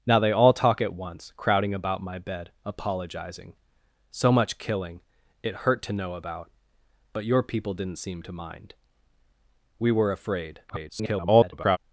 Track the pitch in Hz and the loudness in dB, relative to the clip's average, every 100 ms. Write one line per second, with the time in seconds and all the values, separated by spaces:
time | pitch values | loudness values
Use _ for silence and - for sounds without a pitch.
0 | - 117 107 104 127 127 123 110 104 90 | 4 4 4 6 6 6 2 2 -2 -4
1 | 90 82 - - - 101 101 98 95 95 | -12 -12 -18 -6 0 2 0 -4 -4 -6
2 | 92 92 90 90 87 _ 104 - 104 92 | -8 -10 -10 -10 -12 _ -12 -8 -6 -6
3 | 87 87 87 87 95 - _ _ _ _ | -6 -10 -12 -14 -18 -20 _ _ _ _
4 | _ - 127 123 110 - - 101 90 85 | _ 2 4 4 2 -4 -4 -4 -6 -14
5 | _ _ _ _ 113 - - - - 101 | _ _ _ _ -10 -2 0 0 -2 -6
6 | 92 90 85 82 85 _ _ _ _ _ | -6 -8 -10 -10 -14 _ _ _ _ _
7 | _ 110 110 127 123 113 104 92 92 85 | _ -8 0 0 2 -4 -4 -6 -6 -8
8 | - 87 82 87 82 80 - - _ _ | -10 -10 -10 -12 -12 -14 -18 -20 _ _
9 | _ _ _ _ _ _ _ _ 117 110 | _ _ _ _ _ _ _ _ 2 2
10 | 104 95 - 92 80 78 - 82 78 - | 2 0 -4 -6 -6 -14 -14 -12 -12 -8
11 | 110 104 87 110 - - 101 92 _ | -4 -2 8 8 8 2 2 0 _